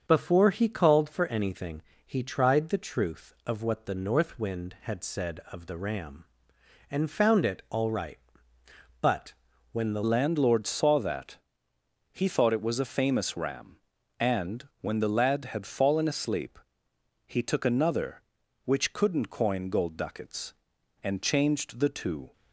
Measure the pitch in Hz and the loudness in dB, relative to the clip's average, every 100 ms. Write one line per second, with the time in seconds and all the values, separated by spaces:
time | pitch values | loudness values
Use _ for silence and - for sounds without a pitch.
0 | - 156 - 175 202 - 226 - 165 151 | 4 2 4 6 6 4 -2 4 6 6
1 | 151 - 175 110 98 92 87 78 _ _ | 4 -2 -2 0 -2 -2 -8 -10 _ _
2 | _ 135 123 - 127 143 160 196 - - | _ -6 -4 2 4 4 2 -4 -4 -2
3 | 92 78 - _ - 110 113 110 - 95 | -2 -2 -16 _ -8 -4 -2 -4 -4 -4
4 | 95 127 170 - 104 92 87 - - 101 | 0 0 0 -4 -4 -4 -8 -10 -8 -8
5 | - - 87 80 - 87 82 85 101 107 | -6 -6 -6 -6 -12 -14 -10 -8 -4 -6
6 | 78 73 - _ _ _ _ _ _ 143 | -8 -14 -20 _ _ _ _ _ _ -4
7 | 156 - 214 220 117 92 _ 113 113 110 | -4 2 4 4 2 -2 _ -2 0 -2
8 | 80 - _ _ _ _ - - - _ | -6 -12 _ _ _ _ -20 -20 -20 _
9 | 147 95 - _ _ _ _ 117 110 104 | 0 0 -6 _ _ _ _ -4 -2 0
10 | 113 117 147 160 127 113 104 - 147 151 | 2 2 2 2 4 4 0 0 2 2
11 | 95 69 - - _ _ _ _ _ _ | 0 -6 -10 -20 _ _ _ _ _ _
12 | _ - 190 - 120 110 110 117 131 - | _ -4 -2 4 2 2 -2 -2 -2 0
13 | 135 123 - - 78 64 55 - _ _ | 0 0 -2 -4 -6 -8 -16 -20 _ _
14 | _ _ 123 117 90 117 - _ 104 110 | _ _ 0 0 -2 -8 -12 _ -4 0
15 | 107 107 127 143 127 107 98 - 135 156 | 0 2 2 0 -4 -10 -10 0 2 2
16 | 156 - - 95 65 - _ _ _ _ | 0 -4 -4 -4 -4 -14 _ _ _ _
17 | _ _ _ 123 120 143 127 123 160 123 | _ _ _ -6 -2 -2 0 2 0 0
18 | 69 - _ _ _ _ - 135 - - | -4 -10 _ _ _ _ -2 0 0 0
19 | 202 160 117 - 110 95 92 98 85 78 | 0 0 -4 -2 0 0 -2 0 -2 -4
20 | 78 - - - - _ _ _ _ _ | -8 -8 -14 -12 -14 _ _ _ _ _
21 | 101 98 - 143 147 147 - 120 143 - | -4 -2 0 2 2 0 -4 -2 -2 -2
22 | - 76 127 _ _ | -6 -6 -10 _ _